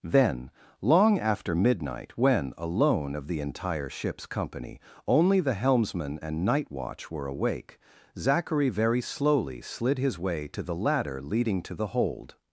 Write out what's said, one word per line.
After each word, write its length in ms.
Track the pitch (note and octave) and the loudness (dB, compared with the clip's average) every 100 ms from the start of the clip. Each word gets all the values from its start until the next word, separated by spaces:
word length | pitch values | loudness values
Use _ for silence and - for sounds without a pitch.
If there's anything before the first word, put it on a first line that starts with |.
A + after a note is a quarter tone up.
Then, 460 | E2+ C3+ A#2 C2 C2 _ - _ | 4 4 4 0 -8 _ -20 _
long 380 | G#2+ E3+ A3 G#3 | 2 6 6 4
after 360 | A2 G#2 - | 2 0 0
midnight 600 | F2 A2 G2 D2 A#1 G#1 - | 4 4 4 -2 -6 -10 2
when, 360 | C3+ A2 C2+ - | 4 4 0 -4
alone 580 | E2 F2+ D3 G2+ C#2+ | -4 2 2 2 0
of 120 | D2 C#2+ | -4 -2
the 120 | E2 | -2
entire 500 | C#2+ - F#2 D#2+ C#2 | -2 -4 -4 -2 -4
ship's 360 | - G2 - | -4 -4 -6
company, 540 | - - E2+ C#2 A#1 A1 - - - | -8 -4 -4 -6 -10 -12 -18 -10 2
only 320 | C3 F3+ G3 | 4 6 4
the 140 | C#3+ | 2
helmsman 680 | G2 B2+ B2+ G#2+ F2+ C#2+ D2+ | 0 2 4 2 -2 -4 -4
and 240 | D#2 D#2 | -4 0
night 260 | F#2+ C#3 - | 2 0 -2
watch 400 | C2+ A#1 - - | -8 -8 -10 -8
were 160 | D#2+ C#2 | -6 -6
awake, 520 | C#2 A#2 C#2+ - - _ - _ - | -2 -2 -4 -10 -20 _ -20 _ -4
Zachary 520 | F#2+ D3+ - D3+ C#3 | 0 0 0 0 0
very 320 | F#2+ A2+ B2 | 2 2 0
slowly 600 | - - D3 C#3+ D2 B1 | -2 -2 2 2 0 -8
slid 380 | - - A#2+ C3 | -12 -4 -2 0
his 180 | C3 E2+ | -2 -2
way 300 | F#2 E2 D2+ | -2 -2 -4
to 140 | - | -6
the 120 | E2 | -4
ladder 460 | E2+ A#2+ D3 D2+ C2+ | -2 0 0 -2 -6
leading 400 | C#2+ A2 A2+ F#2+ | -2 0 0 -2
to 120 | - | -4
the 120 | F2 G#2 | -6 -4
hold. 480 | B2 F#2+ A1+ A#1 - _ | 0 -2 -2 -12 -20 _